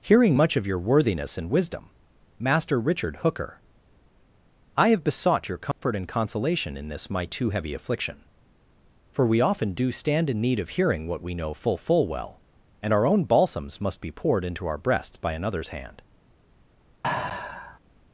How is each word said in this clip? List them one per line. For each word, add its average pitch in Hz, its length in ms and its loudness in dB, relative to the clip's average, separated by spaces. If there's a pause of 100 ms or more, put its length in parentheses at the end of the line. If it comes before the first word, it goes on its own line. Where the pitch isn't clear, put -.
Hearing 214 320 8
much 151 220 4
of 107 100 0
your 95 140 0
worthiness 98 580 2
and 85 120 -6
wisdom, 165 400 -2 (500)
Master 135 400 0
Richard 113 380 -2
Hooker, - 440 -4 (1160)
I 180 120 4
have 202 140 2
besought - 460 0
your 90 80 -4
comfort - 360 -4
and 95 140 -4
consolation 113 680 -2
in 73 100 -8
this 76 220 -6
my 92 160 -2
too 113 240 -2
heavy 82 240 -4
affliction: - 500 -6 (840)
for 127 180 2
we 113 140 4
often 135 320 0
do 123 180 0
stand 151 380 0
in 113 100 -2
need 123 180 2
of 92 120 -4
hearing 113 360 0
what 82 160 -4
we 87 140 -6
know 80 180 -4
full 101 220 -2
full 156 320 2
well, 64 340 -8 (400)
and 107 120 2
our 104 120 4
own 180 200 4
balsams 98 560 2
must 98 180 -2
be 85 100 -8
poured 101 360 0
into 90 220 -6
our 78 100 -2
breasts - 400 -2
by 82 160 -4
another's 85 340 -4
hand. 64 340 -12 (2000)